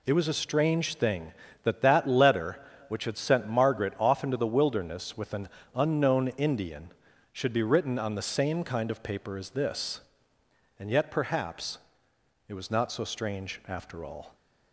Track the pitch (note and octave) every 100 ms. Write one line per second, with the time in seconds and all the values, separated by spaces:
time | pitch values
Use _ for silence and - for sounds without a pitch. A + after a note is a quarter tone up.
0 | - D#3+ D#3 D3 - D3+ D#3+ E3 D#3+ -
1 | A2+ F#2 D#2+ - - - A2+ - C3 D#3
2 | C#3+ B2+ C#3 G2+ E2 - - - - -
3 | A#2+ G#2 - B2+ G#2 A#2+ C3+ B2+ G2 -
4 | A2 C#3 C#3+ B2+ A2+ A#2+ D3 A2+ E2+ F2
5 | - - G#2 G2+ G2 - - B2 D3+ D3+
6 | C#3 C3 C3 - D3 B2 F2 D2 F2 -
7 | _ _ _ - B2+ A#2 A2 D#3 D3 B2
8 | A2 G2+ - - C#3+ E3 E3+ B2 A2 A2
9 | - G2+ - G2 F#2+ C3 C#3+ - - -
10 | _ _ _ _ _ _ _ _ G2+ B2+
11 | - D#3+ B2 D#3+ F2+ - - - _ _
12 | _ _ _ _ - G2 F#2 A2 A#2+ -
13 | G#2+ - A2 G2 F#2+ - - F#2 - E2+
14 | D2 D2+ - _ _ _ _